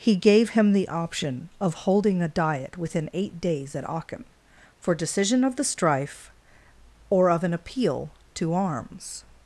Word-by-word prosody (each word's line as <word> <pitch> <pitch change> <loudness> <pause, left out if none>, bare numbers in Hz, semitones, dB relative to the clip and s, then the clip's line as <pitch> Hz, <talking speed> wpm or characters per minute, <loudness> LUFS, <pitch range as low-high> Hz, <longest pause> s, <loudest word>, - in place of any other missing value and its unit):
He 225 -3 +4
gave 210 +4 +6
him 210 -2 +6
the 195 -2 +2
option 165 -2 -5
of 185 -6 -3
holding 195 -2 +3
a - - 0
diet 155 -3 -2
within 165 -2 -4
eight 180 0 -5
days 150 -6 -4
at 140 - -6
Aachen 165 +9 -8 0.5
for 180 - 0
decision 200 +10 +2
of 265 -1 0
the 290 - 0
strife, 145 - -1 0.8
or 185 -2 +6
of 170 +1 +2
an 180 -2 0
appeal 170 - -3 0.2
to 170 -1 -2
arms. 190 - -5
175 Hz, 160 wpm, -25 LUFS, 160-200 Hz, 0.8 s, gave